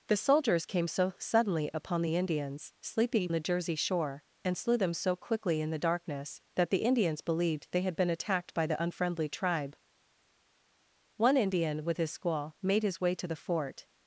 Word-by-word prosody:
The 210 - +4
soldiers 225 - +4
came 175 -3 0
so 185 +3 +1
suddenly 195 -10 +2
upon 170 +2 -2
the 165 -1 0
Indians, 150 -5 -2
sleeping 225 -5 +1
the 165 - +1
Jersey 175 0 -1
shore, 155 -4 -1 0.2
and 180 -1 0
slew 240 +3 +2
them 185 -5 +1
so 180 +1 0
quickly 185 -6 -1
in 155 0 -2
the 160 - -2
darkness, 165 -3 -2 0.2
that 180 -1 +2
the 190 - +2
Indians 210 -11 +2
believed 165 -2 -1
they 180 - +2
had 185 -3 -2
been 180 -2 +2
attacked 180 +1 -1
by 165 -1 +1
the 160 0 -1
unfriendly 170 -2 -1
tribe. 155 -4 -2 1.4
One 250 +5 +5
Indian, 165 -8 +1
with 170 0 -1
his 160 -2 -1
squaw, 155 -3 -3
made 200 +3 +2
his 185 -4 -1
way 180 0 +2
to 180 - -5
the 165 -2 -4
fort. 155 -6 -4
175 Hz, 185 wpm, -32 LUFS, 160-190 Hz, 1.4 s, One